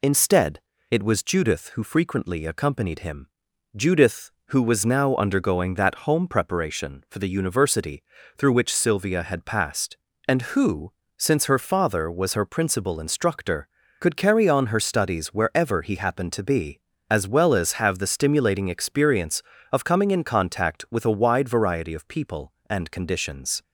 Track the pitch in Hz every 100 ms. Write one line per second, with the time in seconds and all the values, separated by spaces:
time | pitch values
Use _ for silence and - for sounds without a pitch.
0 | 139 143 - 190 76 76 _ _ _ 117
1 | 101 107 - 185 135 92 - - 110 -
2 | 175 127 - 85 80 80 143 131 95 78
3 | 85 73 71 _ _ _ _ 104 143 175
4 | 123 - - _ _ 135 117 110 110 131
5 | 139 131 101 95 90 90 90 92 95 -
6 | - 160 180 107 82 87 78 - 71 69
7 | _ 104 95 95 95 110 143 113 85 71
8 | _ - - - 139 123 117 - 117 101
9 | 95 90 85 87 - 107 78 - - -
10 | _ _ - 131 123 277 240 78 78 _
11 | _ _ - 151 - 135 - 190 175 90
12 | 80 85 95 107 101 - 165 - 92 80
13 | 80 - 170 - - 78 - _ _ _
14 | 175 - 190 220 202 143 123 110 - 120
15 | 95 85 78 101 110 - 156 92 78 95
16 | 98 - 87 - 98 135 76 - _ _
17 | _ 107 98 135 170 110 82 - 110 95
18 | 98 - 143 147 117 98 95 85 - 143
19 | 147 113 80 - _ - _ 135 - 180
20 | 202 185 151 110 92 - 85 - - 117
21 | 117 101 117 123 131 117 101 85 80 80
22 | - 160 139 80 69 _ _ 101 82 -
23 | 90 90 - 69 65 - _